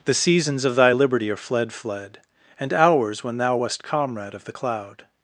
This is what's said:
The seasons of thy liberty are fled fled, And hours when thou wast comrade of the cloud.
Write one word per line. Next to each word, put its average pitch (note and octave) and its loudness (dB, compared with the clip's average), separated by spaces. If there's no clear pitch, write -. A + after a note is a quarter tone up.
The C3 2
seasons D3 0
of B2 0
thy B2+ 8
liberty B2 2
are G#2 -2
fled A#2 -4
fled, G2+ -10
And C3+ -6
hours C#3 2
when A#2+ -6
thou B2 0
wast A#2+ -4
comrade A2+ -4
of G2+ -16
the A2 -12
cloud. G#2 -8